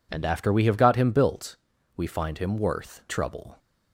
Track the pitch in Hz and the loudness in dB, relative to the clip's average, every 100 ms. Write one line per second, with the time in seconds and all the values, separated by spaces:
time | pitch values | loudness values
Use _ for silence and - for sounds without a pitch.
0 | _ 80 82 85 107 104 110 107 123 120 | _ -6 -2 -2 2 2 2 4 4 4
1 | 127 117 120 - - - _ _ _ - | 2 4 2 0 -16 -18 _ _ _ -8
2 | 85 - 80 78 92 104 101 - - - | -6 -4 -4 -4 -4 -2 -2 -2 -8 -20
3 | - - 71 - - - _ _ _ | -8 -4 -4 -6 -16 -20 _ _ _